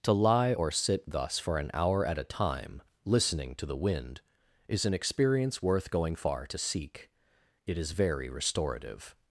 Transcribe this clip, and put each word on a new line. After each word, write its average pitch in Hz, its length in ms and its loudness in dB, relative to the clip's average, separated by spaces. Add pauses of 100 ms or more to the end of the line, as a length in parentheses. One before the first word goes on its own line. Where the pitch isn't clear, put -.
To 113 100 4
lie 117 400 4
or 82 180 0
sit - 380 0
thus 69 300 -2
for 82 200 0
an 73 140 -4
hour 92 320 2
at 85 120 0
a 73 60 -6
time 71 580 -4 (240)
listening 85 500 2
to - 100 -8
the 71 100 -4
wind 67 460 -2 (480)
is 107 160 0
an 98 80 4
experience 135 680 0
worth 92 300 2
going 82 240 0
far 71 320 -4
to - 100 -10
seek. - 540 -6 (560)
It 87 100 -2
is 78 140 -2
very 80 400 0
restorative. 64 840 -4 (160)